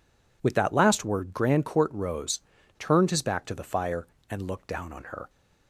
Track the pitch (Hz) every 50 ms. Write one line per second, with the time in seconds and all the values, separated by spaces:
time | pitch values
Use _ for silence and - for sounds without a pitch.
0 | _ _ _ _ _ _ _ _ - 123 - 110 101 - - 135 180 214 202 -
1 | - 107 104 95 92 92 95 - 113 123 143 151 147 - - 160 156 156 123 101
2 | 95 90 82 76 69 - - - _ _ _ _ _ _ _ _ - - 151 170
3 | 185 180 175 156 - 120 95 90 _ - 101 - - - - 92 90 87 87 85
4 | 85 _ _ _ _ _ 107 98 95 90 92 - _ - - - 87 82 71 64
5 | - - - - - _ _ _ _ _ _ _ _